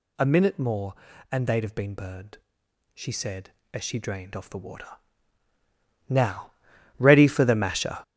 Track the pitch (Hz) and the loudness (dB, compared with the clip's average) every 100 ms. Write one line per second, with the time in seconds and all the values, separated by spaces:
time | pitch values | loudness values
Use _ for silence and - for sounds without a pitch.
0 | _ - 139 160 196 - 123 104 98 - | _ -2 2 4 2 0 -4 -4 -6 -12
1 | - - - 131 120 117 107 104 101 98 | -20 -20 -6 -4 0 -2 -2 -6 -8 -8
2 | 95 92 104 - _ _ _ _ _ - | -10 -12 -16 -20 _ _ _ _ _ -12
3 | - - 110 95 95 _ _ 113 - 117 | -8 -6 -8 -10 -14 _ _ -10 -8 -8
4 | 107 95 92 101 - 98 92 - - - | -6 -10 -10 -14 -12 -12 -12 -14 -16 -20
5 | _ _ _ _ _ _ _ _ _ _ | _ _ _ _ _ _ _ _ _ _
6 | _ 131 113 90 - _ _ _ _ - | _ 0 0 -2 -16 _ _ _ _ 2
7 | 131 147 147 - 123 110 95 - - - | 8 8 8 6 2 2 0 -4 -6 -8
8 | - | -14